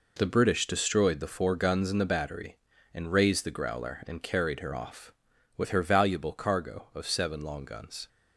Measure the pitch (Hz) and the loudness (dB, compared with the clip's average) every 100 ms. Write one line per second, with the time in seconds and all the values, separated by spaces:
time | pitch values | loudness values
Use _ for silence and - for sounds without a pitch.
0 | _ - 95 113 117 82 - 85 - 107 | _ -2 2 4 4 2 -2 -2 0 4
1 | 98 76 73 - 92 90 92 92 95 101 | 4 2 -6 -2 0 2 2 2 0 0
2 | 92 85 73 95 90 - _ _ _ 85 | 0 0 -2 -8 -12 -16 _ _ _ -8
3 | 82 98 101 92 82 73 65 60 60 69 | 2 6 6 4 -4 -4 -4 -4 -6 -8
4 | - 82 - 95 82 69 82 67 - - | -10 -10 -2 0 0 -2 -6 -6 -8 -12
5 | - _ _ _ _ - 90 95 87 98 | -20 _ _ _ _ -6 0 0 6 6
6 | 101 87 78 - 107 95 73 - - 76 | 6 2 -4 -4 0 0 -2 -12 -12 -10
7 | - - 85 76 76 73 65 57 - - | -4 -2 -2 -4 -6 -8 -10 -12 -12 -14
8 | - _ _ | -16 _ _